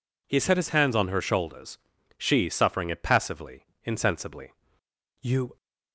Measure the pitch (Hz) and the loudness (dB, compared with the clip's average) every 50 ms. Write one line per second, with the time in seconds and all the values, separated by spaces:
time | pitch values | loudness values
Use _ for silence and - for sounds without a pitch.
0 | _ _ _ _ _ _ 139 139 - - 185 180 165 - - 156 147 139 113 110 | _ _ _ _ _ _ 0 0 2 2 2 0 0 0 2 2 2 4 4 2
1 | 98 92 95 95 - - 113 95 85 78 67 64 67 - - _ _ _ _ _ | 2 2 0 -2 0 0 0 0 0 -2 -10 -16 -16 -18 -18 _ _ _ _ _
2 | _ _ _ _ - - 147 131 92 82 - - - 95 - 98 87 85 85 - | _ _ _ _ 0 2 2 2 2 0 2 2 2 2 2 0 -2 -2 -4 -6
3 | - - 127 110 - - 82 76 80 67 65 - _ _ _ _ _ 117 113 107 | 0 2 2 2 2 0 -10 -10 -10 -16 -16 -20 _ _ _ _ _ -6 -4 0
4 | - 107 85 - - 95 76 71 67 - _ _ _ _ _ _ _ _ _ _ | 0 0 0 -2 -8 -12 -12 -12 -16 -16 _ _ _ _ _ _ _ _ _ _
5 | _ _ _ _ - 120 127 135 127 120 - _ _ _ _ _ _ _ | _ _ _ _ -4 -2 0 0 -2 -4 -10 _ _ _ _ _ _ _